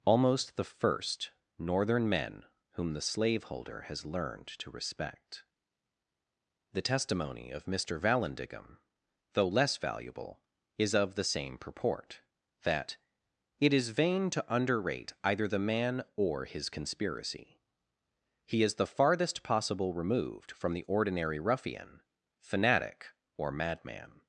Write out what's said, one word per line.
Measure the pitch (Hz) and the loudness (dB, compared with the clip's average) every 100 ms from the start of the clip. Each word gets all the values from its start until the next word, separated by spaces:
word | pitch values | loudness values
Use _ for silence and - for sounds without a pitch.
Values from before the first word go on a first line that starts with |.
Almost | - 117 127 131 - | 6 6 6 4 -2
the | - | -6
first | 95 - 107 67 - - - _ _ - | -6 0 0 0 -4 -8 -10 _ _ -6
Northern | 85 90 104 120 110 | 0 2 2 2 2
men | 90 57 50 - _ _ | 2 0 -8 -20 _ _
whom | - 85 | -4 -2
the | 76 | -2
slaveholder | - - 110 113 - 64 62 - | -4 0 0 0 -4 -10 -10 -12
has | - 73 | -10 -10
learned | 76 87 73 52 - | -6 -4 -4 -6 -14
to | - - | -14 -12
respect! | - - - - - _ - _ _ _ _ _ _ _ _ _ _ _ _ _ | -10 -10 -6 -8 -10 _ -18 _ _ _ _ _ _ _ _ _ _ _ _ _
The | 101 | -4
testimony | - 131 - 92 73 58 60 | 0 -2 0 -2 -2 -6 -8
of | 73 - | -8 -4
Mister | 92 - 82 | -4 -2 0
Vallandigham, | 101 127 87 64 64 55 50 - _ _ _ _ _ | 2 2 0 -4 -8 -10 -16 -20 _ _ _ _ _
though | - 95 | 2 4
less | 104 139 - | 4 2 0
valuable, | 69 55 60 - 50 - _ _ _ | -4 -6 -10 -10 -12 -14 _ _ _
is | - 104 | 0 4
of | 104 98 | 4 2
the | 95 | 0
same | 95 - 69 64 | -2 -2 -4 -8
purport, | - - 117 - - - _ _ _ _ | -12 -2 -2 -2 -8 -20 _ _ _ _
that | 87 76 - - _ _ _ _ _ _ | -2 0 -2 -12 _ _ _ _ _ _
"it | 143 | 4
is | 139 117 | 6 2
vain | 110 165 185 190 | 2 2 2 0
to | 151 - | -2 0
underrate | 117 127 117 90 64 57 - | 0 2 0 0 -4 -8 -2
either | 98 101 104 | 0 2 0
the | 98 101 | 0 2
man | 113 123 127 - - | 0 0 -2 -6 0
or | 95 71 67 | 0 0 -6
his | 78 71 | -8 -8
conspiracy... | - 73 - 101 60 - - - _ _ _ _ _ _ _ _ _ - | -6 -8 -4 -4 -4 -8 -10 -14 _ _ _ _ _ _ _ _ _ 0
He | 113 | 4
is | 107 - | 4 4
the | 98 | -2
farthest | - 143 175 175 - | 4 4 4 0 -4
possible | - 110 - 95 95 | 0 0 0 -2 0
removed | 85 85 123 67 50 - | 0 0 0 0 -8 -16
from | - 87 | -4 -2
the | 85 | -2
ordinary | - 101 104 90 80 76 | -2 0 2 0 -2 0
ruffian, | 85 127 - 57 - 69 _ _ _ _ | 0 0 -2 -8 -14 -20 _ _ _ _
fanatic, | - 98 110 104 58 - - _ _ - | -4 2 4 4 0 -10 -20 _ _ -4
or | 73 | -4
madman." | 71 85 80 - 52 50 55 | -2 -2 -4 -8 -12 -14 -20